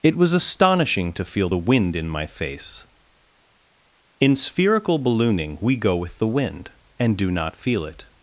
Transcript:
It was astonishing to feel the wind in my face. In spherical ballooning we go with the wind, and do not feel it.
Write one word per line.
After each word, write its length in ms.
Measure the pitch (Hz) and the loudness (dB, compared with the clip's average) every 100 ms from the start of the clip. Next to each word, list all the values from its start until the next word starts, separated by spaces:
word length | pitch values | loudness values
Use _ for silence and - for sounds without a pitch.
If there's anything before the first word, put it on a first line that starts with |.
It 140 | 196 165 | 4 4
was 160 | 175 | 2
astonishing 800 | 175 - - 185 185 147 - 87 | 4 0 2 2 4 0 -2 -2
to 140 | 85 | -4
feel 240 | 90 101 90 | -4 -2 0
the 100 | 90 | 0
wind 380 | 90 131 92 82 | 2 2 2 -2
in 100 | 80 | -4
my 180 | 76 78 | -6 -8
face. 580 | - 73 69 - - - _ _ _ _ _ _ _ _ _ _ _ _ _ | -6 -8 -8 -12 -14 -18 _ _ _ _ _ _ _ _ _ _ _ _ _
In 160 | 135 135 | 2 2
spherical 640 | - - 190 214 214 160 | 0 0 2 2 0 0
ballooning 600 | 127 113 117 95 78 76 | 0 2 2 0 -2 -4
we 160 | 107 127 | -2 0
go 200 | 104 87 | 0 0
with 220 | 85 - | -4 -4
the 80 | 110 | -2
wind, 460 | 131 127 80 - _ _ - | -2 -4 -8 -16 _ _ -2
and 180 | 120 95 | -2 0
do 140 | 95 | 0
not 260 | 87 80 - | 0 -4 -4
feel 280 | 131 113 | -4 -4
it. 220 | 76 78 - _ | -4 -14 -20 _